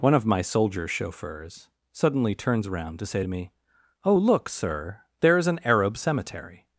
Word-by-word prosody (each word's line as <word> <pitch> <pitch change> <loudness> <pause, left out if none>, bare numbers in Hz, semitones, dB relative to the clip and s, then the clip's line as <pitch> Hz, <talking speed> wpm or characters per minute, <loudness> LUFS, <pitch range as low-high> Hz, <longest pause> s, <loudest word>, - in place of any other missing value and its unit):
One 135 +3 +6
of 130 -7 +2
my 105 -5 +2
soldier 95 -4 -1
chauffeurs 80 +1 -8 0.2
suddenly 135 -9 +1
turns 110 +1 -1
around 80 -4 -7
to 105 - -7
say 100 -1 -3
to - - -5
me: 90 0 -7 0.5
"Oh 200 +1 +5
look, 210 +3 +4
sir, 90 +6 -6 0.2
there 170 +2 +7
is 175 - 0
an 170 -1 0
Arab 110 -2 +3
cemetery. 115 - -5
105 Hz, 175 wpm, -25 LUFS, 90-135 Hz, 0.5 s, there